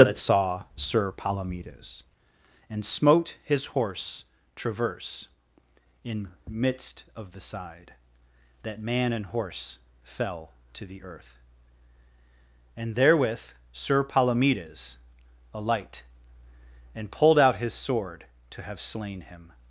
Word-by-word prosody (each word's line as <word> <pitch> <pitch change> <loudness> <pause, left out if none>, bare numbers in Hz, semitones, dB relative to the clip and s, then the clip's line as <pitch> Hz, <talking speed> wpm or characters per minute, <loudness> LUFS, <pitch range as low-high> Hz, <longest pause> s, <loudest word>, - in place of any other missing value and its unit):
That - - -1
saw 95 -1 +3
Sir 95 +6 +1
Palomides, 95 -3 -6 0.7
and 105 -1 -5
smote 155 +8 +5
his 145 -2 0
horse 110 -9 -3 0.3
traverse - - -4 0.8
in 105 -4 -6 0.2
midst 130 +4 -2
of 105 -6 -13
the 95 - -14
side, 85 -5 -9 0.7
that 110 -1 -8
man 120 +2 0
and 105 -4 -4
horse 80 - -5 0.2
fell 80 +6 -6 0.2
to 85 - -10
the 95 0 -15
earth. 70 -9 -16 1.4
And 115 -1 -6
therewith 130 -3 +5 0.3
Sir - - +2
Palomides 120 - +2 0.6
alight 110 -2 -3 0.9
and 105 -2 -9
pulled 155 0 +7
out 130 -3 +7
his 120 -1 -3
sword 100 -10 -2 0.3
to - - -11
have - - -9
slain 100 -4 -5
him. 85 -1 -19
105 Hz, 110 wpm, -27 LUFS, 90-125 Hz, 1.4 s, pulled